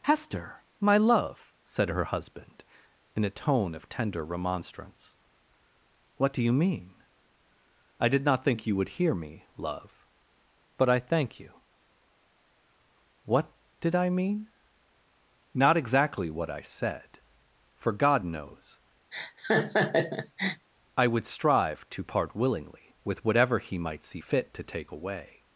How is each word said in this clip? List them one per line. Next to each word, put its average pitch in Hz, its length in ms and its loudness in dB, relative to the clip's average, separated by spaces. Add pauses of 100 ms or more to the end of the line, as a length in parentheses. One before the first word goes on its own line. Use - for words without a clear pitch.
"Hester! - 600 0 (140)
my 202 180 4
love!" 214 560 2 (100)
said - 260 0
her 87 160 0
husband, - 580 -8 (520)
in 107 80 0
a 101 60 0
tone 104 460 0
of - 120 -14
tender 92 380 -4
remonstrance, 90 920 -6 (1000)
"what 135 180 0
do 127 80 -2
you 117 100 4
mean?" 131 520 -2 (960)
"I 120 100 2
did 135 160 2
not 135 180 4
think 117 220 0
you 107 100 2
would 95 220 -2
hear 170 160 2
me, 78 320 -8 (120)
love; 73 500 -10 (680)
but 127 140 4
I 123 80 6
thank 143 420 -2
you. - 220 -20 (1600)
What 127 300 2 (240)
did 165 140 0
I 180 160 0
mean? 196 400 -2 (1040)
Not 143 240 6
exactly 127 540 0
what 80 180 -4
I 76 120 -8
said; - 580 -8 (560)
for - 160 -2
God 123 340 2
knows, 80 560 -10 (2250)
I 127 120 2
would 117 180 0
strive 104 640 0
to - 160 -10
part 87 320 -2
willingly 104 680 -4
with 101 220 -6
whatever 117 360 4
he - 180 -8
might 80 260 -6
see - 160 -10
fit - 380 -2
to - 80 -10
take - 280 -10
away. 85 540 -10 (120)